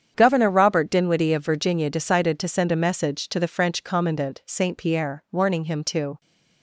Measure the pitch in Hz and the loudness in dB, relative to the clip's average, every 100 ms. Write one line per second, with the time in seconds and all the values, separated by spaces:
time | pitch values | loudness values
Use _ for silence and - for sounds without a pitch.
0 | _ - 240 262 214 190 202 180 147 180 | _ 4 4 6 4 6 4 4 2 0
1 | 180 165 160 156 147 156 185 170 151 160 | 2 2 2 0 0 -2 0 0 -2 -2
2 | - 180 170 151 175 - 175 165 170 185 | 0 0 2 -2 -4 -2 0 0 0 -2
3 | 151 143 - 180 170 - 175 - - 180 | -4 -4 -6 -4 -4 -2 -2 -2 -4 -2
4 | 175 156 139 - - - 180 - 170 160 | 0 -2 -4 -8 -14 -4 -4 -2 -2 -2
5 | 151 143 _ 175 196 170 160 151 151 165 | -4 -8 _ -2 -2 -2 -4 -6 -4 -4
6 | 143 143 _ _ _ _ | -6 -8 _ _ _ _